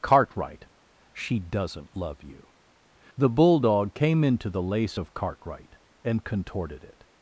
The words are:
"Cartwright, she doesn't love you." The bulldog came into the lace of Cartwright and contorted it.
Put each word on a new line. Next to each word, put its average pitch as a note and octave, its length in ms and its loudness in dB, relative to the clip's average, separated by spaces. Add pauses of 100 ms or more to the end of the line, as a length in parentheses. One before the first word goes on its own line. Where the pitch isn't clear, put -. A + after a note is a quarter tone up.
"Cartwright, F#2 640 2 (480)
she - 260 -4
doesn't F2 560 -6
love E2+ 280 -10
you." C#2 260 -20 (680)
The C3 120 2
bulldog A#2+ 680 4
came D#3 300 2
into B2 260 2
the F2+ 120 -4
lace G2+ 360 -2
of F2+ 180 -8
Cartwright - 640 -10 (280)
and A2+ 200 -2
contorted F#2+ 600 -6
it. - 200 -20 (180)